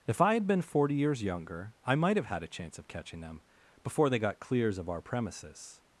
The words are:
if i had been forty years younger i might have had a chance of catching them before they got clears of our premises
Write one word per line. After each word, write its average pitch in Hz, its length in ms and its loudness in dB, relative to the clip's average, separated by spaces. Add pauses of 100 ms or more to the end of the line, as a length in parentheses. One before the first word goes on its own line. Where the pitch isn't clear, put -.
if - 120 0
i 196 140 6
had 226 140 2
been 185 160 4
forty 143 320 2
years 143 260 2
younger 87 640 -6
i 127 120 2
might 175 220 2
have 151 80 0
had 90 160 -4
a 82 60 -8
chance - 320 -12
of - 80 -18
catching 85 320 -10
them 80 240 -12 (400)
before 143 260 2
they 123 80 2
got 107 220 0
clears 113 380 0
of 87 120 -6
our 82 120 -4
premises - 840 -8 (160)